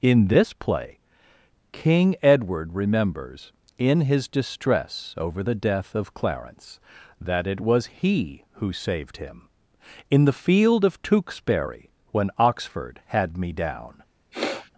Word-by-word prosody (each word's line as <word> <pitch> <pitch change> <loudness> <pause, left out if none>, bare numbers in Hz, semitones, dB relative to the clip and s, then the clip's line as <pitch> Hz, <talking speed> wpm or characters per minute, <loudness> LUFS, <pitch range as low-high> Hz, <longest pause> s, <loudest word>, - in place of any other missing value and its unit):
In 120 -6 +6
this - - +5
play - - -5 0.7
King 175 +4 +3
Edward 95 - +4
remembers, 100 -9 -2 0.2
in 140 +6 +3
his 140 -3 +1
distress 135 -4 -2
over 85 +4 -5
the 120 +3 -1
death 100 -2 -3
of 105 -3 -5
Clarence, - - -7 0.4
that 90 +1 -2
it 95 0 -4
was 120 +3 0
he 180 - -1
who - - -5
saved - - -6
him" - - -15 0.6
in 140 +1 +7
the 140 - +5
field 210 - +4
of 190 - +1
Tewkesbury, 210 -2 -1 0.2
when 100 -2 0
Oxford 115 - 0
had 90 -2 -1
me 90 -1 -5
down." - - -7
110 Hz, 125 wpm, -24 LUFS, 95-140 Hz, 0.7 s, in